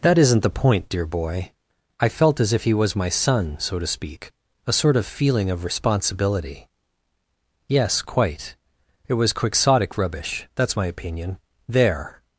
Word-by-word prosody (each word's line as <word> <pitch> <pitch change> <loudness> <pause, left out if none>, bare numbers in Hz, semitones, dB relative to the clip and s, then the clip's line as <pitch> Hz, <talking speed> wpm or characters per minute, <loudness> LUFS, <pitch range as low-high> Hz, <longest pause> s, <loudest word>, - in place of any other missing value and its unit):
'That 175 0 +5
isn't 125 -8 +6
the 105 - +3
point, 105 0 +1
dear 85 -2 -3
boy. 85 +2 -5 0.5
I 115 - +3
felt 155 +3 +3
as 115 -2 +2
if 115 - 0
he 115 - +2
was 105 -3 +1
my 90 -3 -2
son, 90 - +1
so 90 +3 -3
to 85 - -6
speak 80 - -6 0.4
a - - 0
sort 150 -3 +4
of 110 -6 +1
feeling 125 -9 0
of 90 -1 -4
responsibility.' 95 - -2 1.0
'Yes, - - +2
quite. - - -2 0.5
It 125 - 0
was 115 -3 +2
quixotic 125 +4 +2
rubbish. 85 -7 -4
That's 130 -3 -1
my 100 -3 -1
opinion. 85 +1 -8 0.3
There!' 115 - +1
100 Hz, 160 wpm, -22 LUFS, 90-120 Hz, 1.0 s, isn't